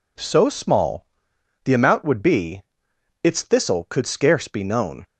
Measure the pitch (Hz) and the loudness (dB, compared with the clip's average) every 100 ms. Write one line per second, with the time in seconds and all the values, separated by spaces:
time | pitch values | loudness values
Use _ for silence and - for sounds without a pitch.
0 | _ - - 156 247 - - 117 76 53 | _ -16 0 2 2 0 -2 0 0 -6
1 | _ _ _ _ _ _ - 123 139 220 | _ _ _ _ _ _ 0 2 4 2
2 | 156 113 151 135 82 98 _ _ _ _ | 0 0 2 0 -2 -12 _ _ _ _
3 | _ _ 170 165 - 247 - 90 - 139 | _ _ -2 -2 0 0 2 -4 -2 -6
4 | 120 - 139 160 - 107 98 113 92 65 | -6 0 2 2 -2 -8 -4 -2 -4 -8
5 | - | -18